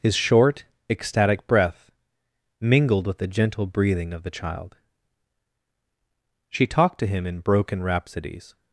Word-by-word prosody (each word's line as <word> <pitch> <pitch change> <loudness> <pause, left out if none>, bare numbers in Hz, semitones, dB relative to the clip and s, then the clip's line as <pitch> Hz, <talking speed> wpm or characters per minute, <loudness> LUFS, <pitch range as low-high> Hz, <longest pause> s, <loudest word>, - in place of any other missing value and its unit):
His 110 -3 +1
short 130 +8 +4 0.2
ecstatic 105 -2 0
breath 95 -8 +1 0.7
mingled 115 -4 +3
with 95 -2 -5
the 95 - -4
gentle 105 +1 -1
breathing 95 -3 -1
of 85 -1 -11
the - - -9
child. - - -10 1.7
She 130 - +2
talked 170 +7 +2
to 115 - -2
him 95 -3 -4
in 90 -1 -8
broken 100 0 0
rhapsodies. 90 -1 -6
100 Hz, 130 wpm, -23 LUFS, 90-115 Hz, 1.7 s, short